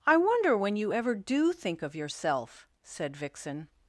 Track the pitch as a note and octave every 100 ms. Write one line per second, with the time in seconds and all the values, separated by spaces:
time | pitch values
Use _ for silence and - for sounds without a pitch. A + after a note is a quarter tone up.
0 | - E4 F#4 A#4+ G4 G#3+ G3+ G#3 G#3 G#3+
1 | A#3 A3 F#3+ C#4 D#4+ F4 G3 E3 D3+ D#3
2 | D3 - E3 C3+ A2+ - - _ - -
3 | D3 C#3+ D3 - D3+ C#3+ D#3 _